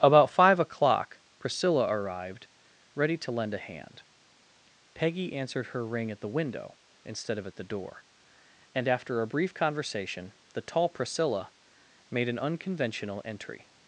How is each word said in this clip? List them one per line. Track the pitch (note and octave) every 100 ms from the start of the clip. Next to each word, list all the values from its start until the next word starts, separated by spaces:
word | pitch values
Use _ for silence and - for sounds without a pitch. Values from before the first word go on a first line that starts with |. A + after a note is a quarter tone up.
About | C#3+ D3 C#3
five | - F#3 F3+
o'clock | D#3 - C#3 G#2 - - _ _
Priscilla | B2+ - F3+ D3+ G2+
arrived | G#2+ G2 F2+ F#2 F#2+ - _ _ _ _
ready | - D3+ E3
to | -
lend | A#2 G#2+
a | G2+
hand. | - D#2+ - - - _ _ _ _ _ _ _ _
Peggy | - D#3+ F3 F#3
answered | C#3 C3+ C3 A#2+
her | B2+
ring | A2+ A#2 A2+
at | G#2
the | G#2
window, | C3+ D3+ G2+ G1+ - _ _
instead | - A2 - G#2
of |
at | F#2+
the | -
door, | F#2+ G#2 F#2 - _ _ _ - - - _
and | C3 B2+
after | B2 - A#2+
a |
brief | A2+ C3+ F3+
conversation, | - D#3 D3 D3 G#2+ F#2+ - F#2 - _
the | -
tall | - E3 E3+
Priscilla | - B2 - D#3+ G2+ - _ _ _ _ _ _
made | A#2+ A#2+
an | A#2+
unconventional | C#3 E3 F#3+ F3 A#2+ - G#2 G2+
entry. | - G#2+ - A#2 - _